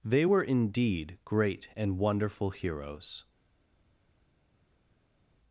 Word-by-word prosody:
They 130 +8 +4
were 190 +1 +6
indeed 105 - 0
great 105 -3 0
and 100 -4 -2
wonderful 105 -1 0
heroes. 75 -6 -6
105 Hz, 75 wpm, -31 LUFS, 90-115 Hz, -, were